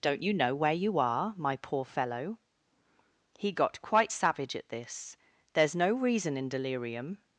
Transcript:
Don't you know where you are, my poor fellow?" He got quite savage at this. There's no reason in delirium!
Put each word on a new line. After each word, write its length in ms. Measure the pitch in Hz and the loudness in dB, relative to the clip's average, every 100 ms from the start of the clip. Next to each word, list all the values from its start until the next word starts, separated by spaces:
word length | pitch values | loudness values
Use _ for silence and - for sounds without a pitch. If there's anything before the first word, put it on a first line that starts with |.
Don't 240 | 147 143 | 0 0
you 100 | 175 | 0
know 220 | 202 123 | 2 2
where 180 | 139 151 | 2 2
you 260 | 165 208 180 | 2 0 2
are, 360 | 123 120 202 202 | 2 0 -2 -2
my 200 | 143 135 | -4 -4
poor 280 | - 139 | -4 -4
fellow?" 540 | 131 - 123 120 160 226 _ _ _ _ _ _ _ _ _ - | -2 -4 -2 -4 -6 -10 _ _ _ _ _ _ _ _ _ -6
He 160 | 202 | -4
got 280 | 160 143 - | 0 0 -2
quite 320 | - 220 220 | 2 4 4
savage 440 | - 170 160 135 | 2 0 0 -4
at 140 | - - | -6 -8
this. 480 | 117 120 - - - _ _ _ | -10 -10 -14 -14 -20 _ _ _
There's 200 | - 151 | 4 4
no 180 | 175 180 | 4 2
reason 440 | 247 254 233 170 135 | 4 2 2 0 -2
in 120 | 131 | -2
delirium! 720 | 131 135 127 120 117 139 202 _ | -2 -2 -4 -4 -6 -8 -10 _